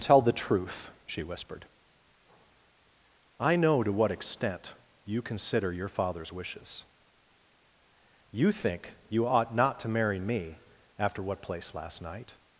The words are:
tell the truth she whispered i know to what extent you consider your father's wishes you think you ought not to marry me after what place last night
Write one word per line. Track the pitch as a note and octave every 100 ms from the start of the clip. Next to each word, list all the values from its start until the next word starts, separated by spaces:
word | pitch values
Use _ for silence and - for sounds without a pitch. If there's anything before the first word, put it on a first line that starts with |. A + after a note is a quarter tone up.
tell | - C#3
the | A#2+
truth | A#2 - G2+ F2+ - - -
she | - -
whispered | D#2+ F2 - E2 - _ _ _ _ _ _ - _ _ _ _ _ _ _ _ _ -
i | C#3
know | F3 D#3+ C#3+
to | G#2
what | G2+ G#2+
extent | F2+ - - A2 F2+ - - _ _
you | - A2
consider | - A2 - A#2 F#2+
your | F2 G2
father's | - F#2 E2+ D#2+
wishes | F2+ F2 - - - - _ _ _ _ _ _ _ _ _ _ _ _ _ _
you | G2+ F#3
think | G3+ A2 F2+ - - -
you | A2 A#2+
ought | B2 A#2 A2+
not | C3 -
to | A2+
marry | A2+ A2 G2
me | F#2+ A#2+ E2 D#2+ - - _ -
after | G2+ -
what | F#2+ F#2+
place | - E2+ -
last | - E2 -
night | E2+ F2 - - _